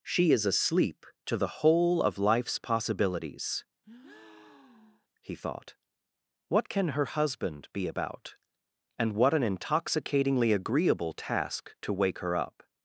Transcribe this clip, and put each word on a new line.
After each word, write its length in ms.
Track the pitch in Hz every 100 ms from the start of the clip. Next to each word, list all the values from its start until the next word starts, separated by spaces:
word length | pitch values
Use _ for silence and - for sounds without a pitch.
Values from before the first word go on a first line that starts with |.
"She 280 | - - 175
is 140 | 123
asleep 600 | 107 - - 170 104 - - _
to 120 | - 110
the 240 | 92 -
whole 400 | 156 165 175 175
of 160 | - 98
life's 400 | 101 117 120 -
possibilities," 1080 | - 113 - 92 98 90 80 - - - - _ - 240 302 427 440 320 311 - - - - _ _ _
he 120 | -
thought. 400 | 87 82 - - - _ _ _ _ _ _ _
"What 200 | 185 -
can 200 | 196 175
her 160 | 131
husband 600 | 139 156 151 - 95 73 -
be 140 | 101 87
about, 480 | 87 78 - - - _ _ _ _ _ -
and 160 | 113
what 180 | 104 131
an 80 | 156
intoxicatingly 1120 | 117 95 - 156 - 156 - 139 135 131 117
agreeable 600 | 101 90 135 180 98 82
task 600 | - - 110 78 - - -
to 120 | -
wake 260 | 95 95 -
her 160 | 90
up!" 280 | 87 65 _ - _